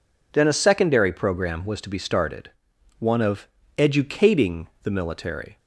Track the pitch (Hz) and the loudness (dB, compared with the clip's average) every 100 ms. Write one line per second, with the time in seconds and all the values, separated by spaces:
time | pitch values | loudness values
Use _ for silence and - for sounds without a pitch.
0 | _ _ _ 147 151 147 208 202 185 127 | _ _ _ 0 2 2 2 2 2 4
1 | 95 - 104 90 87 82 98 104 98 95 | 2 0 -4 -2 -4 -6 -6 -8 -8 -8
2 | - 101 78 64 - _ _ _ _ _ | -2 -2 -2 -8 -18 _ _ _ _ _
3 | 113 117 104 101 - _ _ - 147 143 | -2 0 0 -2 -10 _ _ 0 2 2
4 | 139 - 208 185 95 82 80 _ - 98 | -2 4 4 4 0 -2 -12 _ -6 -4
5 | 85 80 90 76 55 - | -4 -6 -8 -8 -12 -20